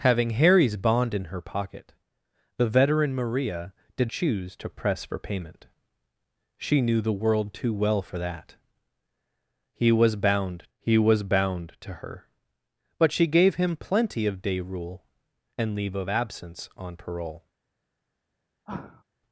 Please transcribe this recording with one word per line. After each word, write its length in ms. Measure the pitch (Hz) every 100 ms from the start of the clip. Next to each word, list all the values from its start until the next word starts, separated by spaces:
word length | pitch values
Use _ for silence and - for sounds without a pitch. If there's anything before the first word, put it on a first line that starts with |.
Having 300 | 131 117 117
Harry's 460 | 113 165 190 131 101
bond 360 | 107 120 120
in 120 | 104
her 160 | 82 90
pocket, 520 | - 101 101 - - _ _ _ _ _ _ -
the 100 | 117
veteran 460 | 120 139 156 147
Maria 580 | 131 120 127 123 87 90 _ _
did 140 | - 120
choose 440 | - 170 104 92 -
to 100 | -
press 380 | - 107 95 -
for 120 | -
payment. 480 | - 98 80 - - _ _ _ _ _ _ _ _ _
She 240 | - 147
knew 180 | 117 113
the 140 | 110
world 400 | 98 110 110 101
too 180 | - 120
well 300 | 104 104 107
for 160 | 92 87
that. 380 | 87 90 - - _ _ _ _ _ _ _ _ _ _ _
He 180 | _ 117
was 280 | 113 117 107
bound 500 | 101 101 95 87 - _
he 180 | - 110
was 300 | 110 110
bound 520 | 98 98 95 90 85 _
to 160 | - 90
her, 340 | 90 90 _ _ _ _ _ _ _ _
but 160 | 160
she 140 | - 165
gave 300 | 160 190 -
him 200 | 180 165
plenty 480 | - 208 233 -
of 160 | 107 98
day 200 | 98 92
rule, 440 | 90 90 87 90 _ _ _ _ _ -
and 160 | 110
leave 200 | 104 101
of 140 | 95 92
absence 640 | 107 120 - 85 85 -
on 220 | - 90 87
parole. 460 | - 85 82 82 _ _ _ _ _ _ _ _ _ _ _ _ - - - - _ _ _